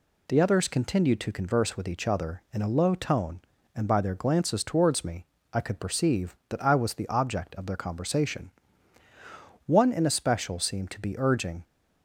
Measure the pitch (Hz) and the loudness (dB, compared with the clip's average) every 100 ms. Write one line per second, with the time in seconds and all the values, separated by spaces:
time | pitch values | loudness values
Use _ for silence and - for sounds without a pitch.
0 | _ _ - 131 185 190 - - 120 190 | _ _ 0 2 4 4 2 -2 0 2
1 | 160 110 - - 90 117 113 - 92 85 | 2 2 -2 -6 0 2 0 -2 -6 -4
2 | - 98 82 90 _ 110 104 123 180 180 | -2 -2 -2 -8 _ -4 0 2 2 0
3 | - 139 82 87 _ _ _ - 107 107 | 0 0 0 -8 _ _ _ -6 2 2
4 | 95 92 123 165 - 107 - 156 175 139 | 2 -2 0 0 0 -4 -2 2 4 2
5 | 87 85 - _ _ 117 - 107 92 - | -6 -10 -14 _ _ -4 -4 -6 -4 0
6 | 170 107 90 - _ - 139 143 117 - | 2 2 -2 -10 _ -2 2 2 2 -4
7 | - 117 131 101 87 - 95 95 90 85 | -2 -2 0 -4 -6 -10 -6 -6 -6 -8
8 | 92 147 147 - 90 _ _ _ _ _ | -4 -2 -2 -4 -14 _ _ _ _ _
9 | _ - - - - - - 170 247 165 | _ -20 -20 -20 -20 -16 4 6 6 4
10 | 160 - 135 113 - 87 - 98 95 - | 0 2 2 0 0 -4 -4 -4 -6 -6
11 | 101 95 135 123 90 87 - _ _ _ | -6 0 2 2 0 -8 -14 _ _ _